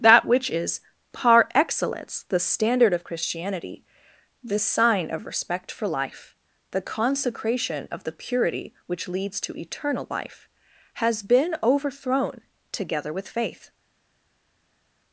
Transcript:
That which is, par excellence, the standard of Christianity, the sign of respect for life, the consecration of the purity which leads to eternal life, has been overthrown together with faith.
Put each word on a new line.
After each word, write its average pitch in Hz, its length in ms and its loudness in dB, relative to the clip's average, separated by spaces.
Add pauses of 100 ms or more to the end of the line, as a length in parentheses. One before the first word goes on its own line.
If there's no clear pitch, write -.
That 226 240 8
which 254 240 2
is, 170 320 -4 (320)
par 233 400 6
excellence, - 760 -2
the 180 100 2
standard 226 520 4
of 175 120 -2
Christianity, 165 840 -6 (580)
the 220 140 -2
sign 214 560 2
of 185 140 -6
respect - 460 -6
for 208 180 -4
life, - 460 -4 (360)
the 190 100 0
consecration 226 1080 -2
of - 140 -10
the 160 80 -4
purity 208 600 -2 (140)
which 175 220 -6
leads 190 320 -4
to - 160 -8
eternal 170 520 -4
life, - 380 -8 (480)
has 226 260 0
been 262 400 4
overthrown 269 760 0 (320)
together 156 400 -4
with 190 160 -6
faith. - 440 -6 (1400)